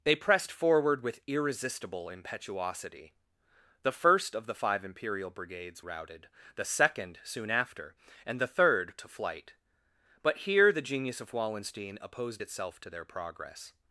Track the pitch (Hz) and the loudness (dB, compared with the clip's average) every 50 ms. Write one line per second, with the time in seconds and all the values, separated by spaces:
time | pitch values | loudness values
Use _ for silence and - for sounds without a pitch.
0 | _ 151 156 156 - - 202 185 - - - - 165 165 165 156 147 147 143 127 | _ 2 2 2 6 4 4 4 4 -6 -6 2 6 6 8 8 6 4 2 2
1 | 120 120 - - _ - 139 147 147 143 127 - - 127 - - - 92 92 90 | -2 -6 -6 -6 _ -4 -2 -2 0 -2 -2 -4 -6 -6 -6 -6 -8 -8 -6 -6
2 | 85 85 90 92 90 - 117 107 - - 98 95 90 92 90 - - 90 87 - | -6 -8 -10 -10 -10 -10 -10 -10 -8 -8 -4 -2 -2 -4 -4 -6 -10 -12 -12 -14
3 | 73 78 _ _ _ _ _ _ _ _ _ _ _ _ _ _ _ 135 127 - | -18 -20 _ _ _ _ _ _ _ _ _ _ _ _ _ _ _ -2 -2 4
4 | - 170 185 196 - - - 110 113 110 110 - - 104 101 98 95 95 92 - | 6 6 6 6 4 -2 -6 -6 -6 -6 -6 -2 0 0 0 0 -2 -8 -12 -8
5 | - 110 101 98 95 90 - - 90 87 90 87 87 87 85 - - 87 85 80 | -6 -4 -4 -4 -6 -8 -8 -10 -10 -10 -10 -10 -10 -12 -14 -12 -10 -10 -10 -10
6 | 80 82 82 82 - - _ - - - _ - 98 - - - 147 156 - - | -10 -12 -14 -18 -18 -20 _ -20 -20 -14 _ -6 -4 -4 4 4 4 4 4 -2
7 | 98 90 82 - - - - 123 110 107 113 120 123 - - - 78 76 - _ | -10 -10 -12 -16 -14 -10 -8 -6 -2 0 0 0 0 -2 -6 -14 -14 -14 -16 _
8 | _ - - - - - 120 123 127 120 - - 180 165 123 95 90 80 - - | _ -20 -20 -14 -10 -8 -2 -2 -2 0 4 4 6 6 6 4 0 -4 -10 -18
9 | - - - - 104 87 80 78 - - - _ _ _ _ _ _ _ _ _ | -18 -16 -8 -6 -4 -4 -4 -6 -12 -20 -20 _ _ _ _ _ _ _ _ _
10 | _ _ _ _ - 151 - - - 196 196 196 202 208 170 156 135 127 139 135 | _ _ _ _ 0 0 0 0 -2 2 6 8 8 8 6 4 -2 -2 -2 -2
11 | 131 127 120 - 120 - - 117 110 110 107 104 101 - - 110 101 98 98 - | -2 -4 -4 -6 -10 -6 -2 -2 -2 0 -2 -4 -8 -8 -10 -8 -10 -8 -10 -12
12 | - 98 - - 123 120 113 101 104 - - - 98 90 - - - 92 85 85 | -14 -12 -8 -6 -6 -6 -6 -8 -10 -8 -6 -6 -6 -6 -6 -12 -16 -12 -10 -10
13 | 80 - - 92 87 85 80 - 76 71 - - - - _ _ _ _ | -12 -8 -8 -8 -8 -8 -8 -10 -12 -12 -12 -16 -16 -18 _ _ _ _